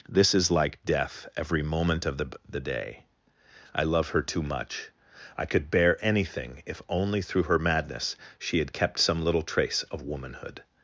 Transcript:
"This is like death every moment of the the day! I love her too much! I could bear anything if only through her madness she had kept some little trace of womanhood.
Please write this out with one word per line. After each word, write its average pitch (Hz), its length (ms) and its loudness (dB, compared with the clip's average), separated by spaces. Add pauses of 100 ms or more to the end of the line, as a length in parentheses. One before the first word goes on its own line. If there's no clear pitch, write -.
"This 95 240 6
is 90 180 4
like 76 320 2
death 71 440 -2 (100)
every 78 240 0
moment 80 460 0
of 69 100 -2
the 69 180 -4 (140)
the - 100 -6
day! 58 460 -8 (720)
I 76 80 2
love 80 260 2
her 80 120 2
too 82 200 -2
much! 69 500 -6 (440)
I - 80 -4
could 78 260 0
bear 87 320 4
anything 90 640 0
if - 240 -10
only 101 320 0
through 90 240 0
her 85 140 4
madness 78 580 -2 (220)
she - 220 0
had 73 120 -2
kept - 260 -2
some 82 240 2
little 82 200 4
trace - 480 0
of 78 100 -6
womanhood. 67 640 -10 (220)